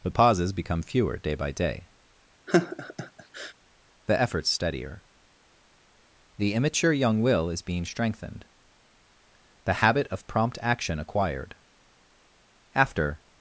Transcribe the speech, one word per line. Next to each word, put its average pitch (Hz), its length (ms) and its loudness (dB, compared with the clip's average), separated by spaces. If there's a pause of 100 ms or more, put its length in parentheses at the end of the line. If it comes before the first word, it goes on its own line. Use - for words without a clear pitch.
The 101 80 -2
pauses 101 400 4
become 85 300 -4
fewer 98 360 -2
day 76 180 -2
by 71 160 -4
day, - 360 -4 (2250)
the 107 140 2
efforts 85 300 0
steadier, 67 520 -4 (1400)
the 101 160 2
immature 151 380 2
young 120 280 4
will 98 300 4
is 85 120 -4
being 87 220 -2
strengthened, 110 600 -6 (1200)
the - 180 2
habit 120 260 4
of - 180 -8
prompt 117 340 0
action 117 380 -2
acquired. 76 580 -4 (1200)
After 78 440 0 (220)